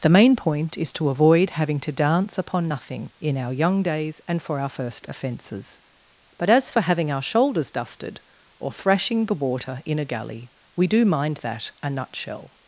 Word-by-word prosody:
The 155 - +5
main 220 +10 +9
point 160 -6 -2
is 165 -3 -2
to 150 -3 0
avoid 160 +6 +6
having 150 -2 -1
to 150 - -4
dance 165 +8 +1
upon 175 -2 -2
nothing 135 -3 -7
in 150 -3 -2
our 125 -1 -4
young 175 +8 +2
days 155 -3 -3
and 170 -1 -1
for 145 -1 -4
our 140 - -2
first 125 -2 -8
offences; 120 -6 -9 0.6
but 175 - -3
as 255 +4 +6
for 230 - +3
having 170 -4 +1
our 135 -1 -2
shoulders 245 - +2
dusted, - - -7 0.4
or - - -5
thrashing 200 +4 +2
the 210 - 0
water 130 -1 -4
in 155 -2 -2
a 150 - -1
galley, 120 -1 -8 0.2
we 180 +1 +4
do 225 +4 +4
mind 155 -5 +1
that 115 -2 -6
a 145 - -3
nutshell. 130 -2 -7
155 Hz, 190 wpm, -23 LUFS, 135-180 Hz, 0.6 s, main